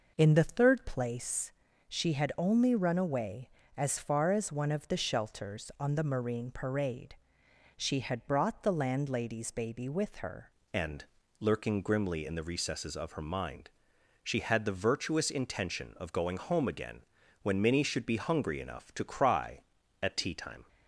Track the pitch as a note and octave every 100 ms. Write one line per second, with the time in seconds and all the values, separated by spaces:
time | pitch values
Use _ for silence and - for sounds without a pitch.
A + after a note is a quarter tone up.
0 | _ - D#3 D#3 D#3 - B3 C4 - -
1 | B2 A#2+ - - - _ _ _ _ -
2 | E3+ C#3 C#3+ - F3 A3+ B3+ A#3 F3+ F3
3 | F#3 C3 G#2+ G#2+ B2+ - _ - C#3 -
4 | - D3 D#3+ G#3 G3+ D3 D3 D3+ - C3+
5 | - B2+ A2 - G2+ G#2 - - C#3+ D3
6 | D#3 C3 A#2+ A#2+ A#2+ - C3 C3+ C#3 B2
7 | C3 - _ _ _ _ _ - - C#3
8 | - A#2+ - C#3 F#3+ - G#3+ E3+ B2+ C3
9 | C#3+ B2 A#2 A2+ A2+ - A2+ A2+ B2+ D#3+
10 | G#3 - - G2 - _ _ G2 D#2+ C#2+
11 | - _ _ _ G#2+ G#2+ A2 G#2 F2+ G#2+
12 | F#2+ E2 D2+ E2 D#2+ E2+ - D#2 E2 D#2
13 | E2 - D#2 F#2+ E2 C2+ - _ _ _
14 | _ _ - A2+ - A2+ G#2+ F#2 G#2+ C#3+
15 | - D#3+ D3+ C#3 B2+ - F#2 - A#1+ -
16 | E2+ F#2 E2+ F#2 - E3+ A#2 D2+ A#1+ A#1
17 | _ _ _ _ G#2 F#2+ A2 C#3 C#3+ C#3
18 | A#2 A2 - E3 G2 C#2+ B1+ A#1+ - -
19 | G#2+ - C3 F2+ A#1 C2 _ _ _ _
20 | F#2+ - G2 - - A1 - _